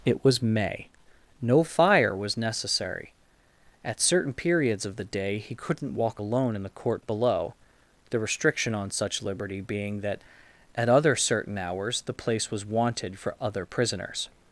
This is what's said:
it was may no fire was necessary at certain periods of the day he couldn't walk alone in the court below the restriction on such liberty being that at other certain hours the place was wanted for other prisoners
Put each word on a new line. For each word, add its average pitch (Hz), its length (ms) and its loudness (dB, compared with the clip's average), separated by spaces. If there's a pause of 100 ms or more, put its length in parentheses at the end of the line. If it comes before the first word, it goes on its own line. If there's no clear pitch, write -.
it 123 180 2
was 127 180 6
may 110 460 0 (540)
no 127 220 6
fire 160 520 4
was 101 220 -4
necessary 113 760 -4 (720)
at - 160 -4
certain 170 320 4
periods 139 520 2
of 95 100 -6
the 104 80 -6
day 101 400 -4
he - 120 -10
couldn't - 400 -6
walk 113 260 -2
alone 113 360 0
in 98 80 -6
the 98 60 -8
court - 380 -4
below 104 480 0 (560)
the 120 80 0
restriction - 560 0
on 101 160 -4
such - 320 -4
liberty 98 380 -6
being 101 420 -6
that 101 180 -4 (560)
at 117 120 2
other 139 280 6
certain 104 420 -2
hours 95 480 -4
the 127 60 -6
place 113 380 -2
was 104 140 -6
wanted 110 540 -2
for - 220 -6
other 98 240 -4
prisoners - 640 -2 (240)